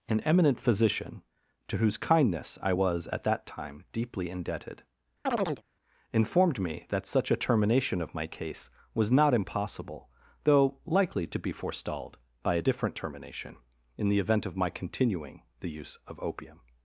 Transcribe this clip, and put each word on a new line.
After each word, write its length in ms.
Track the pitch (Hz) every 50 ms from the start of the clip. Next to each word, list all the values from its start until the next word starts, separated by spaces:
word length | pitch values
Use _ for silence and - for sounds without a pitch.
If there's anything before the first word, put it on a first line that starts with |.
| _
An 140 | - 113 107
eminent 380 | - 151 165 185 170 147 123 -
physician, 600 | - 127 107 98 113 107 - - - - - 104 _ _ _ _ _ _ _ _ _
to 100 | - -
whose 200 | 95 110 110 -
kindness 600 | - - - 160 165 147 107 85 76 - - - -
I 120 | - 95
was 360 | 92 90 95 92 85 85 85 -
at 160 | - 90 -
that 200 | 110 110 - _
time 400 | - - - 76 73 71 76 - _
deeply 360 | - 113 120 123 - 104 90 85
indebted, 540 | 92 90 82 - 82 78 - - - - _ _ _ _ _ _ _ _ _ 277 247 226 202 - 147 - _ _ _ _ _ _ _ _ _ _ -
informed 460 | 113 110 - - 175 185 180 135 107
me 260 | 95 82 78 - - _
that 180 | - 98 -
such 240 | - - 135 - -
a 60 | 117
termination 640 | - - - 120 110 104 104 117 131 131 - 110 90
of 140 | 82 - -
my 120 | 80 80
case 420 | 80 - - 82 80 - - - - _ _ _ _ _
was 180 | 113 110 107
not 220 | 123 143 151 151 131
impossible, 760 | 110 92 - - 104 101 104 - - 95 78 76 - - _ _ _ _ _ _ _ _
though 360 | 151 147 139 139 135 - _ _
likely 420 | - 160 190 196 175 - 101 85
to 120 | - - 87
be 140 | 87 95 82
forestalled 680 | - - 85 - - - - 78 71 65 67 - _ _ _ _ _ _
by 120 | 104 87
a 60 | 87
different 380 | 82 98 127 - - 101 -
termination 600 | - - 80 71 71 69 69 67 - - - - - _ _ _ _ _ _ _
in 120 | - 107 101
the 100 | 101 101
event 280 | 92 95 110 107 -
of 100 | 101 82
my 140 | 92 92 87
continuing 720 | - - 98 - - - 131 120 98 85 73 67 - - _ _ _ _
the 100 | - 87
use 280 | 76 76 76 - - - _
of 120 | - 82 -
opium. 400 | 92 85 80 - 76 73 76 82 _ _ _ _